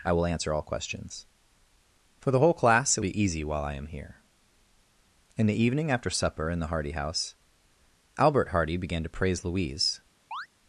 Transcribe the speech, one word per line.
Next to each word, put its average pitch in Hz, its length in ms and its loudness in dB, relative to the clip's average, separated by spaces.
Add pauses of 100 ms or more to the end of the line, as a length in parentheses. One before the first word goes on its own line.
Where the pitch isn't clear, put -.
I 87 100 0
will 85 120 2
answer 82 280 -2
all 76 100 -2
questions. - 600 -10 (920)
For - 120 0
the 127 80 4
whole 165 140 6
class 120 440 4
it 113 40 -2
be 98 220 -2
easy 82 240 2
while 76 180 -2
I 71 120 -4
am 69 120 -8
here." 73 300 -14 (1160)
In 110 120 2
the 107 160 2
evening 143 280 0
after 120 200 0
supper 82 400 -2
in 87 80 -2
the 82 80 -4
Hardy 78 240 -2
house, 78 440 -6 (840)
Albert 135 300 4
Hardy 82 280 0
began 85 260 -4
to 80 60 -6
praise 92 340 0
Louise. 85 580 -2 (680)